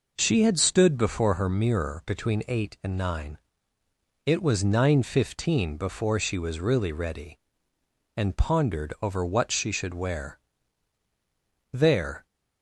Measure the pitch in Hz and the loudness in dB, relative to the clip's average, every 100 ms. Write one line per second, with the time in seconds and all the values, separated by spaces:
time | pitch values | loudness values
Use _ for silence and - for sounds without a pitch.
0 | _ - - 226 220 170 - 190 185 131 | _ -4 2 4 4 4 4 6 6 4
1 | 107 - 110 90 92 95 117 110 71 80 | 0 2 2 2 0 2 2 0 -2 -6
2 | - 101 117 107 113 120 104 - 95 95 | -6 -4 -2 -2 -2 -4 -4 -6 -6 -2
3 | 92 82 76 76 _ _ _ _ _ _ | -2 -4 -8 -14 _ _ _ _ _ _
4 | _ _ - 165 165 104 98 107 139 143 | _ _ -2 0 2 2 2 4 4 4
5 | 113 139 113 - - 156 85 76 95 - | 4 0 0 -4 -2 0 -2 -4 -6 -4
6 | 110 107 - 92 82 80 95 131 92 78 | -2 0 -2 -4 -4 -4 -2 0 -2 -4
7 | 85 78 78 - _ _ _ _ _ _ | -6 -6 -14 -20 _ _ _ _ _ _
8 | _ - 101 - - 160 135 82 76 - | _ -4 -2 0 2 2 0 -2 -8 -6
9 | 107 92 87 104 - - 110 - 95 87 | -6 -4 -2 -2 -2 -4 -4 -6 -6 -6
10 | 92 82 69 - _ _ _ _ _ _ | -6 -6 -8 -16 _ _ _ _ _ _
11 | _ _ _ _ _ _ _ 127 156 117 | _ _ _ _ _ _ _ 2 4 4
12 | 71 - _ _ _ _ | -2 -10 _ _ _ _